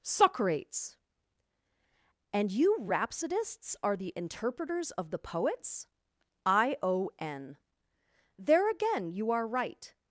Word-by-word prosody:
SOCRATES: 390 Hz, -3 st, +2 dB, 1.4 s
And 205 Hz, 0 st, +1 dB
you 345 Hz, -, +5 dB
rhapsodists 425 Hz, +7 st, -2 dB
are 205 Hz, -, +2 dB
the 190 Hz, -3 st, -7 dB
interpreters 285 Hz, -, -4 dB
of 180 Hz, -4 st, -7 dB
the -, -, -4 dB
poets? 175 Hz, -, -3 dB, 0.6 s
I 215 Hz, +8 st, +5 dB
O 185 Hz, +1 st, +1 dB
N: 140 Hz, -3 st, -8 dB, 0.8 s
There 320 Hz, -, +5 dB
again 430 Hz, -, 0 dB
you 215 Hz, +6 st, -3 dB
are 230 Hz, 0 st, +2 dB
right. 255 Hz, -, -4 dB
230 Hz, 105 wpm, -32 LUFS, -, 1.4 s, you